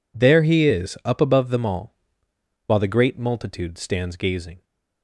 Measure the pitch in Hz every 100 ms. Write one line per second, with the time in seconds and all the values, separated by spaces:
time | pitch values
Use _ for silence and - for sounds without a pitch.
0 | _ 110 127 160 156 165 151 92 92 -
1 | 117 127 139 135 127 123 113 90 - _
2 | _ _ _ _ _ _ - 107 101 113
3 | 131 - 120 117 104 - 87 85 - 95
4 | 90 87 95 92 82 87 _ _ _ _